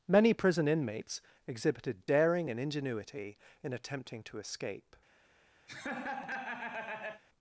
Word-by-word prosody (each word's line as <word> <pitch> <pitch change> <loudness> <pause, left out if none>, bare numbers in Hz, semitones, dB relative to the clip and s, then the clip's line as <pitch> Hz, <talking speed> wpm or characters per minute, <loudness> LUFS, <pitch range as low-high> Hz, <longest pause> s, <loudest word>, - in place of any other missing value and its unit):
Many 210 +4 +9
prison 175 -6 +4
inmates 145 -9 0 0.3
exhibited 90 - -1
daring 160 +2 +5
and 115 +1 -3
ingenuity 120 -8 -4 0.2
in - - -5
attempting 125 -2 -8
to - - -12
escape. 105 - -7
140 Hz, 90 wpm, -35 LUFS, 110-165 Hz, 0.3 s, Many